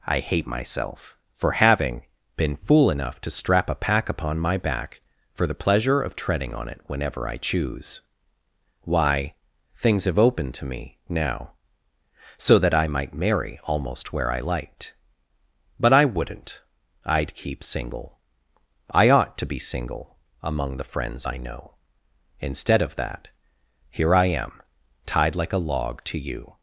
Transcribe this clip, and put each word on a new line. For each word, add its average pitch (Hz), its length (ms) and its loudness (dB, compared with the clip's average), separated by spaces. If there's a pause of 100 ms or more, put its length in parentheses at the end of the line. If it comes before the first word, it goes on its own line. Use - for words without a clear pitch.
I 71 140 0
hate 82 280 -2
myself, - 680 -6 (160)
for - 220 0
having, 80 500 4 (320)
been 76 200 0
fool 147 340 4
enough 69 320 -4
to - 100 -4
strap - 380 2
a 76 60 -2
pack - 340 -2
upon 78 300 -4
my 85 180 0
back 65 440 -6 (300)
for - 140 -2
the 73 100 -4
pleasure 110 460 2
of - 140 -6
treading 69 380 -2
on 57 140 -8
it - 200 -12
whenever 69 400 -4
I 57 100 -6
choose. - 640 -2 (840)
Why, 71 500 0 (440)
things 104 280 2
have 90 140 2
opened 82 360 2
to 78 100 -6
me, 62 320 -10 (100)
now, 78 440 -4 (840)
so 117 200 6
that 87 160 4
I 80 140 4
might 69 260 -4
marry 78 540 -2
almost 69 440 -4
where 62 200 -2
I 62 80 -2
liked. 76 540 -6 (840)
But 120 140 6
I 147 120 8
wouldn't; - 560 -4 (440)
I'd 78 300 0
keep - 280 -8
single. 60 540 -4 (720)
I 104 180 6
ought 131 280 4
to - 80 -4
be 69 140 -8
single, - 560 -6 (260)
among 71 360 -2
the 65 60 -8
friends 58 440 -4
I 64 120 -4
know. 60 360 -10 (680)
Instead 85 420 2
of 73 140 -2
that, - 340 -8 (640)
here 85 240 2
I 92 120 6
am, 64 260 -2 (520)
tied 80 300 2
like 85 180 -2
a 95 40 0
log 65 480 -4
to - 140 -6
you. 62 340 -10 (100)